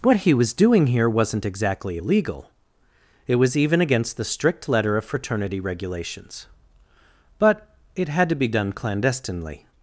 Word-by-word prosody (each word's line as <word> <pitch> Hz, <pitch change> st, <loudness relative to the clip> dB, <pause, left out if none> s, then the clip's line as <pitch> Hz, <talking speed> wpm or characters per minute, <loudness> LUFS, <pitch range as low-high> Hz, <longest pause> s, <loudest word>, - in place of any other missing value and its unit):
What 255 Hz, 0 st, +6 dB
he 190 Hz, -5 st, +3 dB
was 120 Hz, -3 st, +2 dB
doing 205 Hz, -, +5 dB
here 120 Hz, -2 st, +2 dB
wasn't 110 Hz, -2 st, 0 dB
exactly 95 Hz, -2 st, -4 dB
illegal. 190 Hz, -, -2 dB, 0.8 s
It 125 Hz, -, +2 dB
was 125 Hz, +3 st, +3 dB
even 150 Hz, +4 st, +3 dB
against 120 Hz, -7 st, +1 dB
the 110 Hz, -, -5 dB
strict 155 Hz, +10 st, -1 dB
letter 105 Hz, -2 st, +2 dB
of 110 Hz, -, -3 dB
Fraternity 110 Hz, -7 st, -4 dB
regulations. 90 Hz, -2 st, -8 dB, 0.9 s
But 215 Hz, 0 st, +3 dB, 0.3 s
it 185 Hz, -4 st, -3 dB
had 180 Hz, +3 st, +2 dB
to 165 Hz, -, +1 dB
be 135 Hz, -4 st, 0 dB
done 110 Hz, -3 st, -1 dB
clandestinely. 100 Hz, -, -4 dB
120 Hz, 155 wpm, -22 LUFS, 100-155 Hz, 0.9 s, What